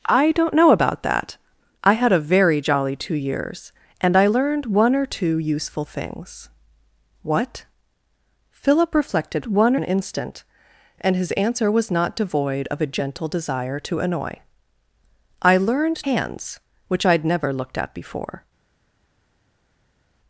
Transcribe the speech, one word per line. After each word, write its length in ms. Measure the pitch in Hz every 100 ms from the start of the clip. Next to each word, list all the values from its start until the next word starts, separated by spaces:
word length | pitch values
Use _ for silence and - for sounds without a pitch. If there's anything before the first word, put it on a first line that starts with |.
"I 260 | - 240 311
don't 240 | 311 330
know 160 | 294 330
about 320 | 196 156 165
that. 340 | - 57 - - _ _ _ _
I 100 | 196
had 180 | 220 240
a 80 | 180
very 400 | 151 185 185 151
jolly 360 | 143 143 135
two 200 | 135 -
years, 560 | 156 139 - - - - _ _ _
and 180 | 180 185
I 100 | 202
learned 380 | 233 277 294
one 300 | 262 202 233
or 100 | 269
two 320 | 269 - 170 160
useful 480 | 151 151 - -
things." 640 | 151 - 80 - 180 - - _ _ _ _ _ _ _
"What?" 440 | 160 156 254 - - _ _ _ _ _ _ _ _
Philip 460 | _ - 302 339
reflected 500 | 302 - 175 - - 247
one 300 | 202 233
an 80 | 262
instant, 600 | - 190 - - 127 - _ _ _ _ _ _
and 160 | 190 185
his 160 | 175
answer 360 | - 208 240 208
was 220 | 220 220
not 240 | 170 170
devoid 540 | - 202 147 139 135 139
of 120 | 143
a 60 | 147
gentle 400 | - 139 - 160
desire 540 | 170 156 131 127 139
to 180 | - 160
annoy. 440 | 180 165 - - _ _ _ _ _ _ _ _ _ _
"I 140 | 180 185
learned 400 | 190 262 320 330
hands, 560 | 277 220 65 - - - _ _ _
which 160 | 180
I'd 220 | 190 170
never 260 | 156 170 143
looked 280 | 135 127 -
at 160 | 67
before. 500 | - - - - - _ _ _ _ _ _ _ _ _ _ _ _ _ _ _ _ _ _